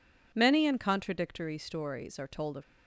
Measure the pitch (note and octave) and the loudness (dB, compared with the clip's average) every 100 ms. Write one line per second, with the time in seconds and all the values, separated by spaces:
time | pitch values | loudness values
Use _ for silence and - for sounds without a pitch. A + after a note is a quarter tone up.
0 | _ _ _ A3 B3 D4+ D4+ B3+ G3+ G3 | _ _ _ 4 6 6 4 2 0 0
1 | - F3+ F3 - D#3+ D#3 - E3 D3 B2+ | -2 -4 -4 -4 -8 -8 -8 -6 -6 -6
2 | - - C3+ - D3+ C#3 - _ | -10 -10 -10 -6 -6 -6 -14 _